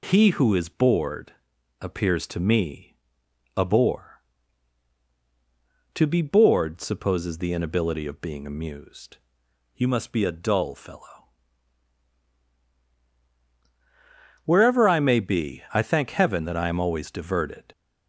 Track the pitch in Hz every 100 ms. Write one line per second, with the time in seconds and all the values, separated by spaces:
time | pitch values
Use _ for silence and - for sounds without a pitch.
0 | - 196 220 - 120 95 85 _ 127 95
1 | 73 78 - _ _ _ _ _ 92 -
2 | 98 85 - 87 92 113 85 - _ _
3 | _ _ _ _ _ - 92 107 117 76
4 | - - _ _ _ _ _ _ _ _
5 | _ _ _ _ _ _ _ _ _ -
6 | 151 170 151 202 214 98 80 82 - 104
7 | 98 90 85 80 87 85 82 87 82 78
8 | 73 73 82 73 71 73 80 71 71 -
9 | - - _ _ _ _ _ _ 127 123
10 | - 113 95 82 107 98 76 - - 78
11 | - - _ _ _ _ _ _ _ _
12 | _ _ _ _ _ _ _ _ _ _
13 | _ _ _ _ _ _ _ _ _ _
14 | _ - - _ - 180 233 254 214 165
15 | 143 120 101 92 73 67 - 104 - 160
16 | 131 - 180 92 80 85 85 87 87 82
17 | 73 - 87 90 76 - _ _ _ _